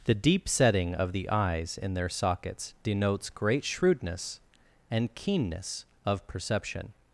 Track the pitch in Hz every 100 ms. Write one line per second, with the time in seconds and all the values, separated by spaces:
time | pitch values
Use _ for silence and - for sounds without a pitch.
0 | - 110 139 190 - - 127 101 87 90
1 | 92 95 - 107 95 82 82 - 98 92
2 | 90 - 95 87 92 98 - - 107 101
3 | 101 98 - - 104 139 - - 180 156
4 | 90 85 - - _ _ _ _ _ 113
5 | 117 - - 196 101 80 - - - _
6 | - 98 - 92 - 104 - 87 85 -
7 | _